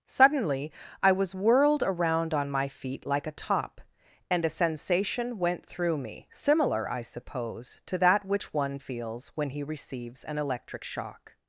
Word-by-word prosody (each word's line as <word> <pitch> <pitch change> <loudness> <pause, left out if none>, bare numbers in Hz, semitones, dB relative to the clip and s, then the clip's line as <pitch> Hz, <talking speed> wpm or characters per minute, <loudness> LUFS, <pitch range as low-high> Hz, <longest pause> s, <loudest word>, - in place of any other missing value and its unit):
Suddenly 210 - +4 0.3
I 195 - +8
was 190 0 0
whirled 260 +9 +5
around 165 -3 +1
on 145 -2 0
my 135 0 0
feet 135 -1 -8
like 145 +2 -1
a - - -4
top, - - -2 0.5
and 175 -2 +2
a - - +2
sensation 185 +8 0
went 175 -1 -1
through 170 -3 -1
me 135 - -9
similar, 295 -1 +2
I 125 0 -3
suppose, 120 0 -4
to 185 - -1
that 185 +3 +5
which 200 -3 -2
one 140 -2 -1
feels 120 -2 -6
when 150 -3 -3
he 145 +2 -6
receives 130 -4 -4
an 150 -1 -5
electric 135 -5 -4
shock. - - -8
155 Hz, 160 wpm, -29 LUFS, 135-190 Hz, 0.5 s, I